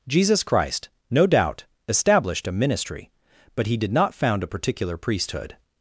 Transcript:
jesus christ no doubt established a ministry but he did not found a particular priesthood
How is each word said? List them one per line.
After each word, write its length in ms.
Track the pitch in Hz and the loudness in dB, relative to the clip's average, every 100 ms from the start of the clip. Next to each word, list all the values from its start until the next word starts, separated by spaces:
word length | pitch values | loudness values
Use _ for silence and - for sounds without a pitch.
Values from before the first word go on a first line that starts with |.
| - | 0
jesus 340 | 151 196 208 | 2 2 0
christ 480 | - 110 73 - - _ _ | 2 2 2 -6 -10 _ _
no 160 | 120 190 | 2 4
doubt 380 | 143 80 - - _ - | 4 2 -4 -18 _ -4
established 580 | 110 - 208 95 82 - | 0 4 4 2 -4 -4
a 40 | |
ministry 600 | 92 139 107 - - - _ _ _ _ | -2 0 -2 -4 -10 -14 _ _ _ _
but 120 | - 107 | -6 -2
he 100 | 117 | -2
did 160 | 104 | 0
not 220 | 123 196 | 0 0
found 280 | - 131 101 | 0 0 0
a 100 | 90 | -4
particular 440 | - - 117 92 85 | -4 -4 -4 -4 -4
priesthood 600 | - 101 - 76 - - _ _ | -4 -4 -4 -8 -10 -16 _ _